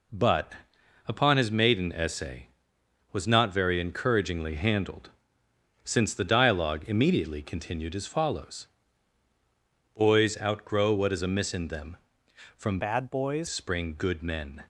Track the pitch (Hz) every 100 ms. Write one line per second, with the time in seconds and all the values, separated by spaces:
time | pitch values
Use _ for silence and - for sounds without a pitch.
0 | _ 101 117 82 - - _ _ _ _
1 | - 113 143 135 110 110 113 104 90 85
2 | 82 - 73 64 - _ _ _ _ _
3 | _ 104 90 117 113 92 92 87 87 -
4 | 131 113 87 85 80 78 107 104 90 -
5 | - _ _ _ _ _ _ _ - 127
6 | 104 - 95 113 127 92 78 78 - 107
7 | 151 160 78 76 76 85 - 85 82 98
8 | - 160 156 87 76 - - _ _ _
9 | _ _ _ _ _ _ _ _ _ -
10 | 107 110 110 107 104 107 - 104 104 101
11 | 101 92 90 98 95 92 82 80 73 87
12 | _ _ _ - - _ 110 95 104 120
13 | 131 135 135 151 165 - - 87 85 78
14 | 92 85 82 80 69 71